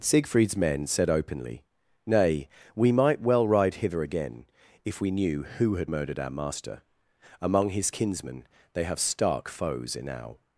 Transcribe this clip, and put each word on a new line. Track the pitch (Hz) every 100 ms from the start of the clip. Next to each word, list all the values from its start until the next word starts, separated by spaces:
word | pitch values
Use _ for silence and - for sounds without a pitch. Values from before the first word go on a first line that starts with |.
Siegfried's | - 151 - 117 110 101
men | 82 71 73
said | - 85
openly, | 80 78 71 60 58 _ _ _ _ -
"Nay, | 110 90 78 69 - -
we | - 123
might | 123 143 -
well | 117 123 110
ride | 104 98
hither | - 104 85
again | 76 85 69 58 - _ _ _
if | - -
we | 98
knew | 95 92 73
who | 71 - 117
had | 92 78
murdered | 78 71 73
our | 65
master. | 67 73 - - 50 _ _ _ _ - -
Among | 90 98 101
his | 101 95
kinsmen | - 110 92 67 64 - _ _
they | 87
have | 85 78
stark | - - 101 64 -
foes | - 85 62 62 60
enow." | 67 64 57 58 _